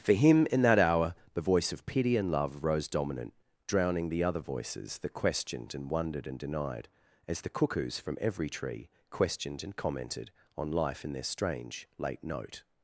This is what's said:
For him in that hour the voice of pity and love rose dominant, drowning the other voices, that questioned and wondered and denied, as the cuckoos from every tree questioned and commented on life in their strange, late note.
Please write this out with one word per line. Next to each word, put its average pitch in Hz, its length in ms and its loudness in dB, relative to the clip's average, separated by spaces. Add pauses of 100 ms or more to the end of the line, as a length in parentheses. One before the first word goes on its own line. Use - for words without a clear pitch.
For 107 120 4
him 156 340 8
in 131 160 4
that 117 160 8
hour 82 340 4 (220)
the 85 60 0
voice 87 300 4
of - 140 -10
pity 123 320 2
and 95 140 0
love 71 320 -2
rose 78 240 0
dominant, 69 480 -4 (320)
drowning 87 420 2
the 82 140 0
other 85 160 0
voices, 58 580 -8
that - 160 -6
questioned - 640 -4
and 69 160 -6
wondered 80 340 -2
and 67 140 -8
denied, 71 480 -4 (400)
as 85 160 -6
the - 80 -6
cuckoos 71 500 -2
from - 180 -6
every 92 300 -2
tree 60 400 -8 (220)
questioned 73 520 -2
and 92 140 -10
commented 62 560 -6 (240)
on 76 160 -4
life 78 320 -2
in 78 80 -6
their 65 100 -6
strange, 62 640 -6 (120)
late 71 260 -6
note. 69 400 -8 (200)